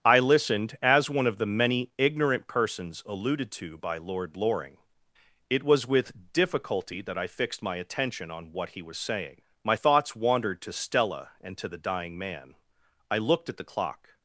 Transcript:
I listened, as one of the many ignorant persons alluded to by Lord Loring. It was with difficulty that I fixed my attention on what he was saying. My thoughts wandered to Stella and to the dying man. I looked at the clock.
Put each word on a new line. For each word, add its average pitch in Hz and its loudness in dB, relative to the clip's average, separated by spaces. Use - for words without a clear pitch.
I 123 8
listened, 127 4
as 139 4
one 135 2
of 107 0
the 107 0
many 123 0
ignorant 143 2
persons 95 -2
alluded 113 -4
to 80 -12
by 82 -6
Lord 90 -6
Loring. 90 -2
It 131 0
was 143 4
with - 0
difficulty 120 -2
that 92 -8
I 90 -4
fixed - -6
my 95 -4
attention 90 -6
on 82 -14
what 87 -6
he 92 -14
was 80 -14
saying. 90 -6
My 110 2
thoughts 147 4
wandered 113 0
to 92 -10
Stella 98 -2
and 92 -12
to - -8
the 85 -10
dying 85 -6
man. 80 -10
I 104 2
looked 123 0
at 156 -10
the - -12
clock. - -8